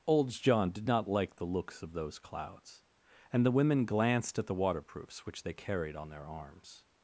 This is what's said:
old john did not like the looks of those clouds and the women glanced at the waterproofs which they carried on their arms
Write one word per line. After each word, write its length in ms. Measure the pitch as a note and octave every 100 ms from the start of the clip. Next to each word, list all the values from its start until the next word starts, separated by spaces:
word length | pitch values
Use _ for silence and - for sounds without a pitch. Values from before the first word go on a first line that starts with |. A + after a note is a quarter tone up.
| -
old 220 | D#3 C3
john 420 | A#2 C3+ A2+ F#2
did 180 | F#2+ G#2+
not 200 | A#2+ F#2+
like 280 | G2+ F#2 -
the 100 | F2
looks 360 | F#2+ - -
of 100 | E2
those 260 | E2 D2+ -
clouds 680 | - D#2+ D#2 F#2+ - - _ _ _ - -
and 140 | A#2+ B2
the 60 |
women 340 | B2+ D3+ C#3 A2
glanced 520 | G#2+ A#2 A#2+ - -
at 80 | -
the 80 |
waterproofs 720 | F#2 F#2+ D#2+ D2 - D#2+ - -
which 180 | -
they 100 | -
carried 420 | - - G2 D#2 D2+
on 140 | D2+
their 160 | D2+ D2+
arms 600 | D#2+ C#2+ E2+ - - _ _